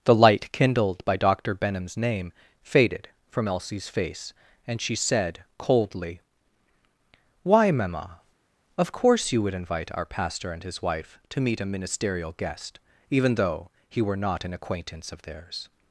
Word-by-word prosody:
The 120 - +9
light 110 -2 +7
kindled 120 - +2
by 100 - +2
Doctor 95 +2 +2
Benham's 95 -3 -4
name 110 -7 -2 0.3
faded - - +3 0.2
from - - -2
Elsie's 95 +1 -5
face, - - -5 0.3
and 115 -1 -5
she 115 - -1
said 110 - 0
coldly 95 -8 0 1.2
"Why, 215 +3 +7
mamma, 110 - -3 0.6
of 180 -1 +1
course 245 - +4
you 115 - +3
would 100 -2 -2
invite 90 -2 -5
our - - -4
pastor 90 - -5
and 80 - -12
his 90 -2 -8
wife - - -5
to 140 - -2
meet 120 -4 0
a 100 - -4
ministerial 95 -2 -3
guest, - - -8 0.3
even 130 -3 +3
though - - -1 0.2
he 120 - -1
were 100 -3 -1
not 95 -3 -3
an 90 - -7
acquaintance 85 -2 -8
of - - -16
theirs." - - -10
100 Hz, 155 wpm, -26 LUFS, 90-120 Hz, 1.2 s, The